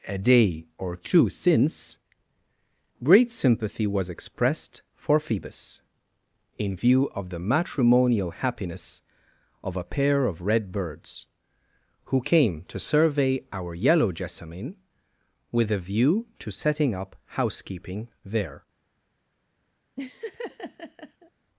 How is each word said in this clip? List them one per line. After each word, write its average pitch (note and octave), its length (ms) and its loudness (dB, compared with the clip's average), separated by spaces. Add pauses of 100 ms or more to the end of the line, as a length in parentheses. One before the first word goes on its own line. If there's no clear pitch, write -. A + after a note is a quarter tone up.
A G2+ 100 -4
day G2+ 480 4 (140)
or F2+ 160 -4
two C3 340 4
since, - 680 0 (1040)
great G#3+ 260 6
sympathy A2+ 560 0
was G2 240 0
expressed - 720 -4 (140)
for D3+ 240 0
Phoebus, - 600 -6 (760)
in G2 180 -2
view B2+ 380 2
of F#2 160 -6
the F2+ 80 -6
matrimonial A#2+ 960 2
happiness - 720 -6 (600)
of F#2 140 -4
a F2+ 60 -4
pair C#3 420 0
of F2+ 160 -2
red G2+ 300 0
birds E2+ 560 -6 (800)
who C3 140 0
came A2+ 480 2
to - 120 -8
survey C#3+ 640 2 (100)
our F2 220 -6
yellow A#2+ 360 2
jessamine F2+ 640 -8 (760)
with A#2 200 2
a G#2 60 2
view A#2 480 2 (140)
to - 100 -8
setting D3 460 0
up F#2+ 200 -8 (100)
housekeeping G2+ 840 -6 (180)
there. G2 380 -4 (3000)